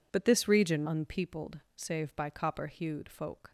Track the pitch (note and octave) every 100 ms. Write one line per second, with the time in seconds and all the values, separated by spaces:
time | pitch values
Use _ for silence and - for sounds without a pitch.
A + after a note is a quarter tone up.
0 | _ G3 - A#3+ - G#3 F3 D#3 D3+ D#3
1 | D3+ - F3 D#3+ D3+ D#3+ _ - - D#3+
2 | D3+ - D3 - D#3+ D3 D3 - D#3+ D3+
3 | - - D#3 - -